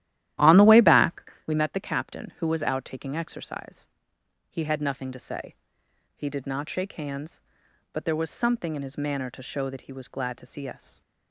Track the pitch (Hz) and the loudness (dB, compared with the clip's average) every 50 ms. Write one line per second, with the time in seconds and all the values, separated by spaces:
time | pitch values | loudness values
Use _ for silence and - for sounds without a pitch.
0 | _ _ _ _ _ _ _ - 143 156 170 190 208 214 220 233 214 175 139 120 | _ _ _ _ _ _ _ 6 6 8 10 10 10 10 10 10 8 8 6 6
1 | 120 175 - - _ - - _ _ - 156 156 151 151 - 196 - - 156 131 | 4 2 -2 -12 _ -20 -20 _ _ -2 0 0 0 -2 -4 -8 -6 -2 -4 -4
2 | 131 - - - - - - _ 170 160 160 160 - - 131 135 - - - 131 | -4 -4 -8 -10 -10 -12 -8 _ -2 -2 -2 -2 -2 -2 -2 -4 -6 -8 -14 -10
3 | - 135 139 160 160 - - - - - - - - - - - - _ _ _ | -8 -6 -6 -6 -6 -8 -10 -14 -10 -10 -10 -10 -10 -14 -20 -20 -20 _ _ _
4 | _ _ _ _ _ _ _ _ _ _ _ 170 156 147 156 147 151 143 135 - | _ _ _ _ _ _ _ _ _ _ _ -6 -4 -4 -2 -2 -2 -4 -4 -6
5 | 135 131 127 123 - - 123 - - - _ _ _ _ _ _ _ _ _ _ | -8 -10 -8 -10 -10 -8 -8 -10 -10 -14 _ _ _ _ _ _ _ _ _ _
6 | _ _ _ _ 147 143 139 139 131 139 135 139 151 - - 185 185 196 - - | _ _ _ _ -8 -6 -6 -6 -6 -4 -6 -6 -6 -6 -6 -6 -6 -6 -8 -8
7 | 151 143 139 139 151 156 - - _ _ _ _ _ _ _ _ _ _ _ 160 | -8 -6 -6 -8 -8 -10 -14 -20 _ _ _ _ _ _ _ _ _ _ _ -4
8 | - 160 160 156 160 160 - - - 240 240 - - 165 156 143 143 135 - - | -2 -2 -2 -2 -2 -6 -4 -2 0 0 0 -2 -4 -6 -6 -6 -6 -8 -6 -6
9 | 143 147 143 139 131 127 - - 127 - - 143 135 135 131 127 - - 131 135 | -4 -4 -4 -4 -6 -8 -10 -12 -14 -8 -6 -4 -4 -4 -6 -10 -12 -12 -12 -12
10 | 123 - - 143 127 123 123 - - - - 147 139 127 - - - - - _ | -12 -10 -8 -6 -6 -6 -6 -8 -12 -12 -10 -10 -10 -10 -10 -12 -18 -20 -20 _
11 | _ _ _ _ _ _ | _ _ _ _ _ _